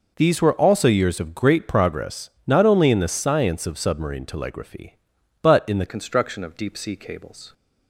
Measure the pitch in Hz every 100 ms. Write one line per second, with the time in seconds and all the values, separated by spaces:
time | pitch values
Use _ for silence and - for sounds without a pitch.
0 | _ _ 160 170 160 - 160 202 127 101
1 | 92 - 78 82 131 160 - 113 90 76
2 | 50 - - _ - 143 214 196 147 107
3 | 85 - 143 151 110 80 92 78 95 78
4 | 78 69 65 78 65 - 55 - - _
5 | _ _ _ _ 160 151 - 101 92 107
6 | - 127 117 - 85 - 104 - - 95
7 | - 82 82 - - _ _ _